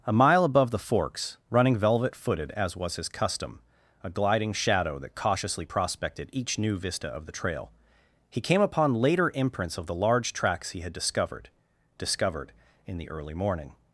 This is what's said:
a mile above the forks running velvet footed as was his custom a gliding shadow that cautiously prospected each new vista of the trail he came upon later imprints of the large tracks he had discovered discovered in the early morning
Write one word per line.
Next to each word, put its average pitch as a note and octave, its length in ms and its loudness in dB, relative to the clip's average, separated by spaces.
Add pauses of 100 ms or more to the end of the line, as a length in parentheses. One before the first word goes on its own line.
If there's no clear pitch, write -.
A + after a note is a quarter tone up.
a A2+ 60 2
mile D3 300 8
above C3+ 280 4
the G#2+ 80 -2
forks - 580 -2 (140)
running B2 260 6
velvet A2+ 380 2
footed D#2 380 -2
as G2 220 -2
was F2+ 200 -4
his E2 120 -8
custom - 520 -4 (440)
a F#2+ 60 -6
gliding G#2 420 2
shadow F2+ 460 0
that C2+ 160 -12
cautiously G2 500 -2
prospected - 720 -4
each B2+ 260 -4
new G#2+ 200 0
vista F2 300 -6
of D#2 180 -10
the - 80 -14
trail D2+ 360 -6 (600)
he B2 100 -4
came F3+ 220 2
upon D#3 320 2
later D#3 400 2
imprints B2+ 440 -2
of F2 100 -8
the F2+ 60 -4
large A2+ 380 2
tracks - 380 -2
he - 100 -10
had E2+ 140 -10
discovered - 560 -4 (480)
discovered E2+ 560 -4 (320)
in F#2+ 100 -8
the E2 140 -8
early D#2 240 -8
morning E2 420 -4 (180)